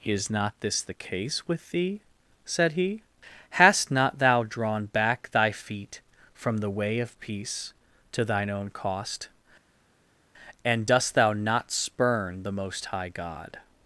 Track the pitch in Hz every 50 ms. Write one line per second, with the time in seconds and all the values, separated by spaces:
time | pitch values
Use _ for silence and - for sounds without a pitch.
0 | - 113 104 98 - - 107 104 101 104 - _ - 104 - - - - 90 _
1 | - - 95 92 101 143 - - - - 170 165 - - - 175 180 185 202 208
2 | _ _ _ _ _ _ _ _ _ - - - 170 165 151 180 180 190 208 220
3 | _ _ _ _ - - - - - _ - - 180 190 208 - - - 139 131
4 | 131 - - 139 135 127 123 120 113 110 - 117 113 110 107 107 104 107 - 110
5 | 110 113 123 - - - - 117 110 107 101 - - - 107 101 101 - - -
6 | _ _ _ _ - _ _ - - 123 110 107 107 101 98 104 104 104 110 120
7 | 120 113 - _ - - 107 98 98 - - - - - - _ _ _ _ _
8 | _ _ - - 117 107 107 101 101 101 101 101 101 98 _ - - 101 92 98
9 | 101 - - - - - _ _ _ _ - - _ _ _ _ _ _ _ _
10 | _ _ _ _ _ _ _ - - - - _ _ 120 117 113 110 117 123 123
11 | - - - 127 117 107 107 104 104 110 113 120 - - - - - - _ -
12 | 123 123 120 110 98 90 90 95 92 101 98 98 95 95 90 - - - - 95
13 | 92 87 87 - 87 85 80 73 - - - - - _ _ _ _